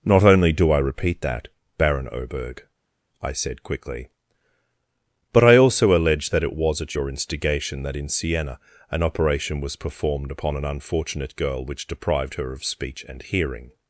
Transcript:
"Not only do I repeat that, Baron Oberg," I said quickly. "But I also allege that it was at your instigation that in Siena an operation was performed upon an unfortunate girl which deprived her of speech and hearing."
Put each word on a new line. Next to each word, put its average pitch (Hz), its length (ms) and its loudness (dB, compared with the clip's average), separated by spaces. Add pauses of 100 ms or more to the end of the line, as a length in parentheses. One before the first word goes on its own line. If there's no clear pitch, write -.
"Not 98 200 6
only 92 280 8
do 80 200 2
I 73 80 4
repeat 69 440 -4
that, 62 280 -6 (280)
Baron 71 340 0
Oberg," 64 540 -8 (560)
I 69 120 -6
said 65 280 -6
quickly. - 460 -8 (1200)
"But 117 120 8
I 120 120 10
also 120 400 6
allege 80 340 2
that 80 140 0
it - 100 -4
was 78 280 -2
at 73 140 -8
your 69 160 -4
instigation 71 720 -4
that 69 140 -6
in 71 120 -6
Siena 80 500 -4 (320)
an 82 120 -2
operation 76 580 0
was 69 160 -6
performed 71 540 -4
upon 71 260 -4
an 71 80 -6
unfortunate 71 720 -6
girl 67 280 -4
which 69 220 -10
deprived 69 480 -4
her 65 180 -6
of 67 120 -12
speech - 440 -8
and 67 140 -16
hearing." 65 480 -4 (180)